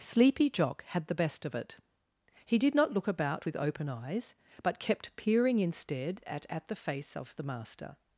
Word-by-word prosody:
Sleepy 275 +5 +6
Jock 175 - 0
had 175 -3 -2
the 175 - -3
best 165 -4 0
of - - -5
it. - - -6 0.7
He 235 - +4
did 280 +5 +4
not 295 +1 +6
look 200 0 -1
about 160 -7 -1
with 165 - -3
open 150 +1 -2
eyes 135 - -5 0.3
but - - +1
kept 475 -1 -1
peering 235 +2 +4
instead 170 -2 -2
at 145 0 -7
at 160 -2 -7
the 220 - -4
face 145 -4 -6
of 125 - -10
the 155 - -7
master. 125 -6 -8
170 Hz, 190 wpm, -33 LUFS, 145-230 Hz, 0.7 s, Sleepy